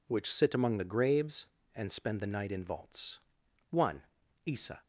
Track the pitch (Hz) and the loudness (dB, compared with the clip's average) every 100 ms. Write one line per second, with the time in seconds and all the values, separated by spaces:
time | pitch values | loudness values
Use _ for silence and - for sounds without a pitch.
0 | _ 113 - - 147 123 123 107 90 113 | _ -2 2 4 4 4 2 2 0 2
1 | 127 147 151 - - _ _ - 101 - | 4 4 0 -6 -10 _ _ -8 -6 -4
2 | 117 107 101 101 101 95 90 78 - - | -4 -2 -2 -2 -2 -4 -4 -8 -6 -8
3 | - - _ _ _ _ _ 170 139 71 | -8 -10 _ _ _ _ _ 2 2 0
4 | - _ _ _ - 123 - - | -14 _ _ _ -6 -4 -6 -8